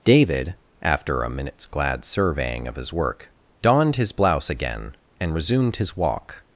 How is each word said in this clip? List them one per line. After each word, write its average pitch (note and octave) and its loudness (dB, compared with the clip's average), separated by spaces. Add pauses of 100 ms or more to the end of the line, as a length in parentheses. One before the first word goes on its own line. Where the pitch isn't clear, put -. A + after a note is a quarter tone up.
David, F2+ 4 (260)
after D2 0
a A#1+ -2
minute's C2+ -8
glad C2+ -4
surveying C2 -2
of A#1+ -10
his B1+ -8
work, D#2 -6 (300)
donned C#3 4
his A#2 0
blouse F2 2
again A1+ -6 (240)
and E2+ -2
resumed A#2 0
his - -4
walk. - -4 (120)